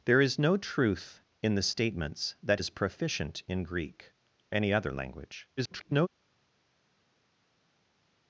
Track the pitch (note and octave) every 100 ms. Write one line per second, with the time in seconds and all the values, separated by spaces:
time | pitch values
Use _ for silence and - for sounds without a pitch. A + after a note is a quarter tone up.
0 | - B2 C#3 - D3 G3 - - A#2+ F#2
1 | - - _ _ A2 G2+ F2 - A2+ F2+
2 | D2+ - - - - G2+ F#2 - G2 -
3 | E3 - D2+ - - F#2 E2 F2 D2 -
4 | - _ _ _ _ G#2+ G#2 G#2 E2+ C2+
5 | C2 - C#2+ - - - B2 - - C#3+
6 | F3 _ _ _ _ _ _ _ _ _
7 | _ _ _ _ _ _ _ _ _ _
8 | _ _